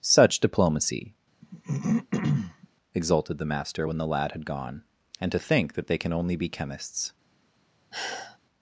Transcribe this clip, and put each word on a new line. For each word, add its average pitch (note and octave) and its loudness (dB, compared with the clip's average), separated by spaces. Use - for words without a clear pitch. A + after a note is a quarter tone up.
"Such - 8
diplomacy!" D#2 0
exulted E2 2
the D#2 -6
master D2+ -4
when D#2+ -2
the D#2+ -2
lad D2 -2
had D2+ -10
gone, C2+ -8
"and - -2
to A#2+ 0
think A2 0
that - -6
they E2 2
can E2+ -4
only F2 0
be E2 -4
chemists!" - -8